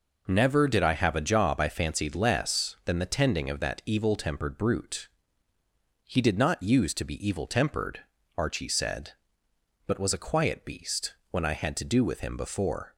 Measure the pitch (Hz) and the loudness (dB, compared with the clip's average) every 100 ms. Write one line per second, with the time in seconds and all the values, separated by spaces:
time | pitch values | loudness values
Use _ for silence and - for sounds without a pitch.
0 | _ _ - 95 131 143 147 107 82 80 | _ _ 0 4 4 4 4 4 4 4
1 | 85 78 76 110 87 71 76 - 82 - | 2 0 2 4 4 2 0 0 -2 0
2 | 76 85 117 78 - - - - - 87 | -4 0 2 2 0 -2 -4 -6 -2 -2
3 | 90 - 139 85 69 71 73 - - 107 | -2 0 2 2 -2 -4 -4 -4 -2 0
4 | 110 104 82 73 76 69 107 107 - - | 0 0 -2 -4 -6 0 0 0 -2 -12
5 | - _ _ _ _ _ _ _ _ _ | -12 _ _ _ _ _ _ _ _ _
6 | _ 123 117 95 143 175 95 131 82 - | _ 2 2 4 2 2 2 4 4 -2
7 | 69 71 104 90 65 117 147 - 50 - | -6 -4 -4 -4 -2 0 0 -2 -6 -10
8 | - _ _ - 78 - 62 - 55 50 | -20 _ _ -4 -4 -4 -4 -2 -2 -4
9 | 78 _ _ _ _ _ _ _ - - | -10 _ _ _ _ _ _ _ -6 -2
10 | 98 98 - 156 139 - - - - - | -2 -2 -2 0 0 -2 -10 -12 -6 -6
11 | - - _ 92 80 78 82 71 73 120 | -6 -12 _ -2 0 -2 -4 -4 0 2
12 | 101 60 60 64 62 - 95 - - | 2 -2 -6 -6 -6 -2 -2 -2 -8